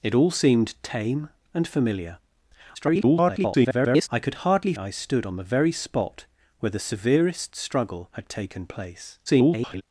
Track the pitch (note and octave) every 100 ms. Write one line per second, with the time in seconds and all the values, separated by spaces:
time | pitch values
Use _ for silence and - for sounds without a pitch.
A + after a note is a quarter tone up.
0 | G#2+ A#2+ E3+ - D3 A#2 A2 - - A#2+
1 | G#2+ C#3 D3+ _ _ E3+ E3 D3+ A#2+ G2
2 | E2+ F2 _ _ _ _ - - D3 E3+
3 | C3+ E3+ F3 - G#2 C3+ B2 B2 B2+ C#3
4 | - A#2+ - - F3+ F#3+ G3 D#3 F#2+ -
5 | - B2+ G2+ F#2 F#2 B2+ D#3+ E3 - C3
6 | G2 - - _ _ _ A2 G2+ - G#2+
7 | A2+ D3 F3 E3+ - - - C#3 G#2+ F2
8 | F2+ - - - G2 G2 F2 - F2+ F2
9 | - - - C#3 C3+ C#3 A#2+ F#2+ _